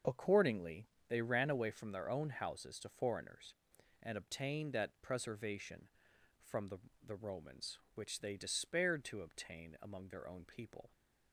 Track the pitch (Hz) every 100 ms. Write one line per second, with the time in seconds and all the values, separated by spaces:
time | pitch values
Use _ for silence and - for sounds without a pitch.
0 | - - - 202 170 107 85 82 113 _
1 | _ 117 117 123 143 135 110 - 110 95
2 | 82 131 151 120 92 73 - - - -
3 | 127 98 50 50 - - _ - _ _
4 | 113 107 - - 139 151 151 127 101 _
5 | - 127 120 104 107 101 - 85 - _
6 | _ - - _ - 117 98 92 - -
7 | 123 98 104 92 76 67 - - _ -
8 | 104 - 104 101 95 - - 165 180 160
9 | - 104 82 - - 82 82 80 104 98
10 | 95 92 - 90 87 - 113 - - _
11 | _ _ _